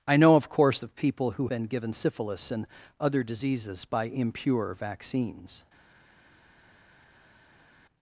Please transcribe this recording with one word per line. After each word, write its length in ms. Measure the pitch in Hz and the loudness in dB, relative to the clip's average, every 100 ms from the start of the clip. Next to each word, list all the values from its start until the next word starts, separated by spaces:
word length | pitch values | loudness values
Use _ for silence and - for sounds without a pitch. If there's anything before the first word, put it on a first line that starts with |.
| - | 4
I 100 | 143 | 8
know, 180 | 160 | 8
of 140 | 156 - | 8 4
course, 300 | - 139 120 | 4 4 2
of 140 | 120 | -8
people 360 | - 147 - 123 | -2 -2 0 -4
who 180 | 107 123 | -2 -4
been 160 | 120 | -4
given 280 | 113 127 113 | -4 -4 -6
syphilis 580 | 110 156 - 104 98 - | -2 -4 -2 -6 -6 -6
and 160 | 113 - - - _ | -6 -8 -14 -20 _
other 220 | 147 139 | -2 0
diseases 640 | 117 113 135 131 104 90 | -2 -4 -2 -4 -6 -10
by 200 | - 117 | -4 -4
impure 720 | 113 135 117 - 143 123 98 | -4 -2 -4 -2 0 0 -2
vaccines. 880 | 90 104 101 - 131 113 92 87 - _ _ _ _ _ _ _ _ _ _ _ _ _ _ _ _ _ _ _ _ _ _ _ _ | -6 -8 -8 -6 -4 -4 -6 -16 -16 _ _ _ _ _ _ _ _ _ _ _ _ _ _ _ _ _ _ _ _ _ _ _ _